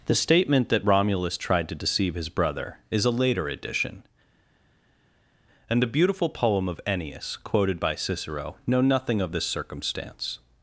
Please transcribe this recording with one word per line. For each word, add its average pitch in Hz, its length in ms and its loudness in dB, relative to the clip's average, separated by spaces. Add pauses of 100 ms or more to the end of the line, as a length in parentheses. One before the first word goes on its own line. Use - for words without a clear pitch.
The - 100 2
statement 147 540 4
that 92 160 2
Romulus 98 540 2
tried 87 320 2
to 82 60 -6
deceive 85 400 0
his 82 140 -4
brother 76 500 -2 (100)
is 104 160 0
a 120 60 4
later 117 360 0
addition; - 560 -6 (1700)
and 117 120 2
the 120 60 2
beautiful 170 420 2
poem 101 380 0
of 87 180 -6
Ennius, 87 580 -4
quoted 95 360 0
by 78 160 0
Cicero, - 720 -6
know 127 160 2
nothing 131 400 2
of 87 140 -2
this 85 120 -2
circumstance. - 920 -8 (240)